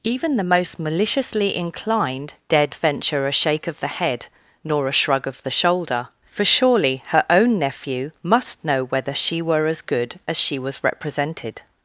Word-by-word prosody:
Even 260 +6 -2
the 200 - -1
most 180 0 +1
maliciously 205 - -1
inclined 170 -6 -3 0.2
dared 150 -2 +3
venture 145 -2 -1
a - - -2
shake 155 +2 +2
of 165 -1 -7
the - - -4
head, 130 -9 -3 0.4
nor 150 -3 -2
a - - -3
shrug 135 -1 +2
of 135 -1 -9
the 130 - -6
shoulder; 165 -8 0 0.2
for 205 - -2
"surely 205 - +5
her 160 - +2
own 215 +6 +4
nephew 135 -1 -5
must 230 +4 +1
know 135 -4 0
whether 135 +2 -4
she 165 +4 0
were 160 -2 0
as 160 +1 -2
good 120 +8 -4
as 165 - +3
she 140 - +4
was 135 +1 -7
represented? 145 -5 -4
155 Hz, 170 wpm, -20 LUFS, 135-180 Hz, 0.4 s, surely